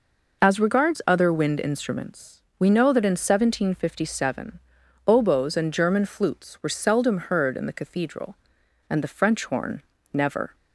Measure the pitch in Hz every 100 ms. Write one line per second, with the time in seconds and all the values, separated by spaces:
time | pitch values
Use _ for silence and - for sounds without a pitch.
0 | _ _ _ _ 196 196 214 247 311 311
1 | - 180 175 160 147 147 147 143 - 131
2 | - - - - _ _ 190 214 262 247
3 | 202 180 - 202 233 - 190 180 165 -
4 | 160 - 135 123 - - _ _ _ _
5 | - 233 208 139 139 165 160 151 170 196
6 | 202 - 190 - - - 151 - - 220
7 | 247 190 - 175 135 - - - 147 180
8 | 165 - - - _ _ _ _ _ 156
9 | 147 - 202 226 - 127 - - _ _
10 | _ 143 143 - - _ _